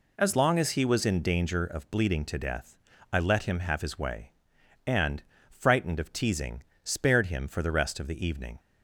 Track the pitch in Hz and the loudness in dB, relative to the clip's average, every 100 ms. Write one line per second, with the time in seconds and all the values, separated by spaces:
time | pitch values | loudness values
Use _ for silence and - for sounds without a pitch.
0 | _ - 202 127 147 170 151 - 127 120 | _ -2 2 4 4 4 2 2 4 4
1 | 113 92 80 87 87 87 87 80 - 107 | 4 2 2 2 2 0 -2 -6 -4 0
2 | 107 80 73 76 67 60 - _ _ - | 2 2 -2 -4 -4 -6 -12 _ _ -20
3 | - 92 87 107 - 87 90 76 73 - | -2 0 2 2 0 -4 -2 -4 -4 -6
4 | 69 55 - _ _ _ _ _ - 120 | -6 -6 -14 _ _ _ _ _ -2 0
5 | 78 71 - _ _ - 131 127 - 80 | 0 -2 -12 _ _ 0 2 2 2 -4
6 | 80 - 117 82 64 58 - _ - - | -6 -2 -2 -2 -6 -10 -16 _ -8 -2
7 | 139 123 92 69 67 - 82 78 71 - | 2 4 2 -4 -4 -4 0 0 -2 -4
8 | 76 82 87 69 62 57 _ _ | -8 -4 -4 -4 -10 -14 _ _